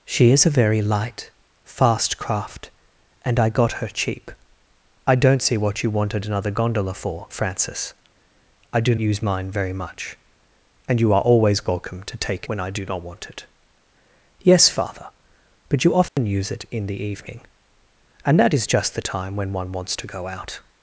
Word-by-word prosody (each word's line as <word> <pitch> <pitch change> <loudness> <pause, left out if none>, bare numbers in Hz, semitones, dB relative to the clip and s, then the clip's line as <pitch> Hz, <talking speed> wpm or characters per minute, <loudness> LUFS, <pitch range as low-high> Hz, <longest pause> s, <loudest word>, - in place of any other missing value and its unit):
"She 120 -5 +5
is 140 +1 +8
a 170 - +4
very 110 -6 +3
light, 105 +1 -3 0.3
fast - - +1
craft, - - -6 0.5
and 125 -1 0
I 110 -1 +4
got 115 +1 0
her - - -3
cheap." - - -5 0.7
"I 130 - +5
don't 130 0 +4
see 120 - +3
what 105 0 -2
you 115 - 0
wanted 105 -1 -2
another 105 -1 -3
gondola 105 -3 -2
for, - - -8
Francis. - - -3 0.8
I 115 - +2
do 120 +1 +2
use 105 -2 -1
mine 95 -3 -3
very 95 -2 -3
much, 95 -3 -9 0.7
and 125 -3 +1
you 115 -2 +4
are 100 0 +4
always 110 -4 +4
welcome 90 +1 -5
to 105 - -10
take 100 -4 -5
when 105 -4 -5
I 90 +1 -5
do 100 -1 -6
not 95 -2 -6
want 85 0 -13
it." - - -15 0.9
"Yes, 180 -1 +9
father, - - -6 0.6
but 140 -3 0
you 170 - +5
often 175 -8 +1
use 100 -1 -2
it 110 -2 -9
in 110 -4 -5
the 100 0 -6
evening, 105 -1 -9 0.8
and - - +5
that - - +5
is - - +1
just - - +1
the - - -5
time 95 0 -5
when 100 -1 -5
one 95 0 -6
wants 90 0 -4
to - - -9
go 95 -1 -9
out. 95 0 -10
105 Hz, 180 wpm, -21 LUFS, 95-115 Hz, 0.9 s, Yes